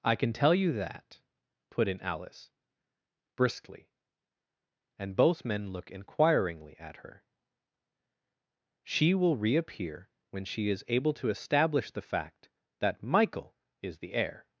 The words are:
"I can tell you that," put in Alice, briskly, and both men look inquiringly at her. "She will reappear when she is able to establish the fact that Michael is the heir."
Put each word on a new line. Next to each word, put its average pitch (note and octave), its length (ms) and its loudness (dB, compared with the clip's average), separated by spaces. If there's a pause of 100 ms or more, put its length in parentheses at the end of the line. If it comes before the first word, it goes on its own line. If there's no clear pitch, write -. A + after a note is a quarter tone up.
"I A#2 120 4
can A#2 180 0
tell D#3 220 4
you F#3+ 180 2
that," - 480 -8 (480)
put A2+ 180 0
in F#2+ 140 -4
Alice, F2 500 -8 (840)
briskly, - 560 -2 (1040)
and G2 180 -6
both D#3+ 300 4
men G#2 260 -4
look F#2 200 -8
inquiringly F#2+ 880 0
at D#2 180 -14
her. - 260 -20 (1600)
"She E3 300 2
will F3+ 240 2
reappear G#2 720 -2 (220)
when F#2+ 140 -6
she G#2 240 -2
is G2 180 -2
able C3+ 260 0
to C3 160 -2
establish D3 640 0
the G2 100 -6
fact - 480 -6 (300)
that G2+ 240 0
Michael C#3+ 520 0 (260)
is F2+ 180 -8
the F2+ 140 -10
heir." F#2+ 340 -4 (120)